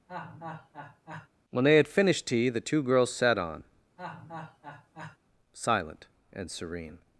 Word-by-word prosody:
When 125 - -2
they 150 +2 +7
had 145 -1 +5
finished 170 -1 +1
tea, 120 0 +1
the 115 -3 -4
two 155 0 -2
girls 125 -1 +2
sat 120 -2 +2
on, 80 -6 -7 1.9
silent - - -3 0.3
and - - -12
serene. 85 -2 -11
125 Hz, 110 wpm, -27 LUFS, 115-150 Hz, 1.9 s, they